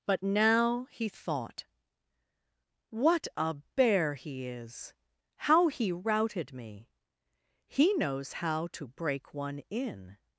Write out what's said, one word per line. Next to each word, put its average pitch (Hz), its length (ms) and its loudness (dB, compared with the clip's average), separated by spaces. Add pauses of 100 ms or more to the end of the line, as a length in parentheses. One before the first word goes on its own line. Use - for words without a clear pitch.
But 190 160 0
now 226 600 2
he - 240 -6
thought, 127 560 -6 (1200)
"What 294 380 2 (100)
a 147 240 -2 (140)
bear 190 400 4
he 131 320 -8
is! 120 480 -12 (400)
how 339 320 4
he 220 240 0
routed 214 600 -2
me! 113 380 -12 (800)
He 349 260 4
knows 139 400 -2
how 160 360 -2
to - 180 -10
break 139 480 -4
one 143 260 -4 (100)
in." 101 460 -6 (220)